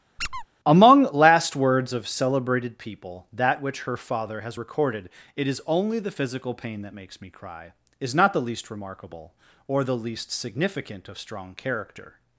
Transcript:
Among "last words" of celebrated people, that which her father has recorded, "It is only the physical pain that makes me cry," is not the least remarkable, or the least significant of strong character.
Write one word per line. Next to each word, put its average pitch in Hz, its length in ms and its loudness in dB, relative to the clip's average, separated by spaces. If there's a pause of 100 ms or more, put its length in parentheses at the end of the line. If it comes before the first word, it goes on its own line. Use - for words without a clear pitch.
(640)
Among 208 480 8
"last 156 440 6
words" 131 360 2
of 117 140 -6
celebrated 127 720 -2
people, 92 540 -14
that 127 280 2
which 135 220 -8
her 123 140 -4
father 110 460 -6
has 113 180 -10
recorded, 113 500 -2 (260)
"It 139 140 -2
is 135 180 -2
only 208 340 0
the 190 120 -6
physical 127 420 -6
pain 110 280 -10
that 101 120 -14
makes 98 280 -18
me 95 80 -16
cry," 85 420 -16 (260)
is 127 160 -6
not 190 200 4
the 147 80 0
least 117 280 -6
remarkable, 95 640 -12 (360)
or 139 180 0
the 127 100 0
least 113 360 -8
significant 120 760 -6
of 101 100 -16
strong 92 360 -12
character. - 680 -8 (180)